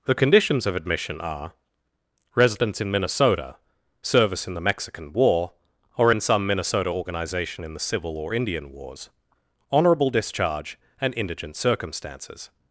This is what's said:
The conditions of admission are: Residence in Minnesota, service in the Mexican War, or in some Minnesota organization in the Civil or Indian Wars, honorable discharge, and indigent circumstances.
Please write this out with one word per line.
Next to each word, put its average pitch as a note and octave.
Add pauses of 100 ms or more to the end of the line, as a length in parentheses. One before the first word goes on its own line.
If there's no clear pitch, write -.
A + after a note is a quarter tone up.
The C3+
conditions D3+
of F#2+
admission E2
are: D#2+ (800)
Residence A#2
in G2+
Minnesota, F#2 (440)
service G#2+
in F#2
the E2
Mexican E2+
War, F2+ (460)
or A#2
in A2
some G2+
Minnesota F#2+
organization F2
in D#2
the -
Civil E2
or D#2+
Indian E2+
Wars, C2+ (640)
honorable D3
discharge, E2+ (240)
and C3
indigent E2+
circumstances. - (200)